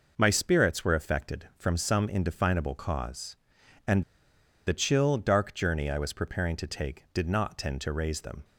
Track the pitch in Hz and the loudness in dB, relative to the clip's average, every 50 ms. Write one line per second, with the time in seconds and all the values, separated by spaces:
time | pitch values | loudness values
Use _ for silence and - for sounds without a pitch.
0 | _ _ _ - 110 104 101 - - - 180 170 120 85 - - - 92 82 76 | _ _ _ 2 4 4 4 2 2 2 4 4 4 4 2 0 2 2 2 2
1 | - - 73 67 - - 71 69 - - _ _ - 92 87 85 - - 110 104 | 2 -2 -2 -2 -2 -6 -10 -10 -10 -18 _ _ -2 0 0 0 0 2 2 2
2 | 104 104 101 98 87 82 - - 98 90 90 87 73 71 67 - - - 78 67 | 2 0 0 0 0 0 0 0 2 2 2 0 0 -4 -6 -6 -4 -4 -4 -4
3 | 60 60 62 - - - - _ _ _ _ _ _ - - - _ - 101 98 | -4 -6 -10 -12 -14 -14 -16 _ _ _ _ _ _ -20 -20 -10 _ 2 2 2
4 | 87 _ _ _ _ _ _ _ _ _ _ _ _ - 85 - - - 143 135 | 2 _ _ _ _ _ _ _ _ _ _ _ _ -4 -2 -2 0 2 2 4
5 | 139 143 143 113 104 - 98 101 101 - - - 98 87 82 78 71 71 71 73 | 4 2 2 0 2 4 4 4 2 0 -6 -2 0 0 0 0 0 -2 -2 -2
6 | 73 69 - - - - - - 90 85 82 78 - 71 - - 78 69 64 - | -4 -4 -4 -6 -6 -6 -2 -2 -2 -2 -2 -4 -6 -10 -6 -6 -6 -6 -6 -10
7 | _ _ _ 92 85 82 95 107 104 - - - - 73 67 67 - 78 76 78 | _ _ _ -4 -2 0 0 0 -2 -4 -6 -6 -6 -4 -4 -4 -4 -4 -2 -2
8 | 80 78 76 - - - - - - _ _ | -2 -2 -4 -6 -8 -12 -14 -14 -16 _ _